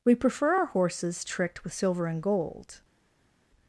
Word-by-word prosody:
We 240 -1 +8
prefer 270 +7 +2
our 375 -1 +4
horses 180 - -1
tricked 175 -1 -3
with 180 - -9
silver 180 -3 0
and 165 -1 -4
gold. 195 -5 -2
185 Hz, 145 wpm, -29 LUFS, 175-240 Hz, -, We